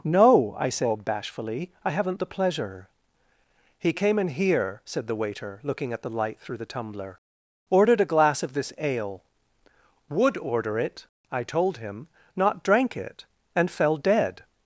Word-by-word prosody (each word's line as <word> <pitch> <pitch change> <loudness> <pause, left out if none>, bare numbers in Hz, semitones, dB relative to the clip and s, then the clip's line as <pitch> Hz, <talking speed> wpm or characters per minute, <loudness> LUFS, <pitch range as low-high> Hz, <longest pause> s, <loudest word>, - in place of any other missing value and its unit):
"No," 170 - +7
I 130 - -1
said, 110 -4 -1
bashfully, 110 - -5
"I - - +1
haven't 185 -2 -1
the 185 - -3
pleasure" 150 - -3 0.9
"He 170 - +1
came 205 +4 +2
in 195 -3 +1
here," 150 - 0
said - - -6
the 115 - -3
waiter, 105 -2 -6
looking 140 -3 -4
at 115 - -7
the - - -7
light 110 -1 -4
through 125 - -9
the 115 - -9
tumbler, 105 -6 -9 0.5
"ordered 205 +4 +7
a - - +4
glass 155 -5 +4
of 160 -6 -5
this 140 -1 -4
ale 115 -11 -3 0.9
would 230 - +3
order 110 -2 -2
it - - -4 0.3
I 125 -2 -2
told 170 +7 0
him 110 +5 -11 0.3
not 190 -2 +1
drank 230 +6 +4
it, - - -11 0.3
and 170 0 +3
fell 150 -2 +2
dead. 195 +8 +1
145 Hz, 165 wpm, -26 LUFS, 110-185 Hz, 0.9 s, No